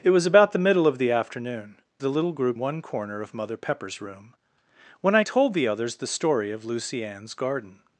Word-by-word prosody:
"It - - +5
was 180 -1 +5
about 205 +2 +8
the 205 - -1
middle 180 -3 +4
of 140 -4 +2
the 125 -2 +1
afternoon," 120 -2 -4 0.3
the 135 - -1
little 155 +5 0
group 125 -6 -2
one 140 +6 -4
corner 105 -8 -7
of 105 +1 -12
Mother 110 0 -7
Pepper's 95 0 -6
room, 100 +3 -15 0.7
"when 195 +4 +4
I 220 - +7
told 255 +2 +2
the - - +2
others 115 +3 -3
the - - -8
story 110 -11 0
of 110 +1 -9
Lucy 115 +1 -5
Ann's 105 +2 -11
Garden. 130 -9 -6
125 Hz, 210 wpm, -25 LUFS, 110-165 Hz, 0.7 s, about